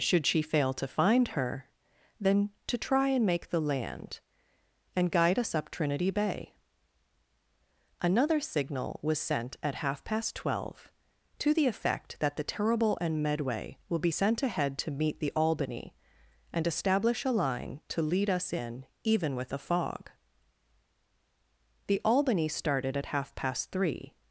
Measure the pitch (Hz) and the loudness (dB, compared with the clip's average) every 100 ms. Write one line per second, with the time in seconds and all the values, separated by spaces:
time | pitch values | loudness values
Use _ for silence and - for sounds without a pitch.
0 | - 175 147 160 151 151 131 135 135 - | 2 2 2 0 2 2 2 -2 -4 2
1 | 175 247 247 - 123 131 - _ _ _ | 4 4 2 0 -2 -4 -10 _ _ _
2 | _ _ 196 202 202 _ - 233 - 269 | _ _ 2 2 0 _ -6 -6 0 0
3 | 269 262 208 175 - 170 151 139 87 - | 2 2 2 0 0 -2 0 -2 -2 -8
4 | - - _ _ _ _ _ _ _ - | -12 -14 _ _ _ _ _ _ _ 0
5 | 180 175 170 196 233 156 - - 147 143 | 2 4 4 4 2 -2 -4 -2 -2 0
6 | 180 185 208 - - _ _ _ _ _ | 0 0 -2 -4 -10 _ _ _ _ _
7 | _ _ _ _ _ _ _ _ _ _ | _ _ _ _ _ _ _ _ _ _
8 | 175 196 302 311 - 151 143 135 123 - | 2 2 2 0 0 -2 -2 -4 -4 -4
9 | 151 156 - 135 123 - 147 131 143 147 | -2 0 0 0 -2 -4 -6 -2 -2 -4
10 | - 220 - - 147 107 - - - _ | -4 -4 -4 -4 -2 -2 -4 -12 -20 _
11 | _ _ _ _ 285 311 277 - - 110 | _ _ _ _ 0 2 2 0 -2 -2
12 | - - 147 - 147 - 214 233 220 196 | -6 -2 -2 -2 -6 -2 0 2 2 2
13 | 170 156 151 147 131 110 62 - _ 165 | 0 0 0 0 -2 -4 -6 -12 _ 0
14 | 170 - 202 226 254 - 143 139 - 139 | 2 2 2 2 -2 0 -2 -2 -6 0
15 | 156 - 147 - 160 156 139 120 - _ | 0 0 -2 2 2 2 -2 -4 -10 _
16 | _ _ - _ _ 165 165 - 196 190 | _ _ -20 _ _ -2 0 0 2 2
17 | 226 233 262 233 143 123 131 147 _ - | 2 0 0 2 0 -2 -6 -10 _ -2
18 | 156 185 202 180 - 175 120 120 135 _ | 0 2 2 0 0 -4 -4 -8 -14 _
19 | 220 220 160 127 127 143 - 175 156 - | 0 2 2 -2 -4 -6 -2 0 0 -6
20 | - _ _ _ _ _ _ _ _ _ | -12 _ _ _ _ _ _ _ _ _
21 | _ _ _ _ _ _ _ _ - 196 | _ _ _ _ _ _ _ _ 0 0
22 | - 254 285 196 156 - 165 139 131 135 | 4 2 4 2 0 0 0 0 0 -2
23 | - 143 135 - 135 127 - 185 185 - | -2 -4 -4 -4 -4 -4 -6 -2 -2 -2
24 | - _ _ | -10 _ _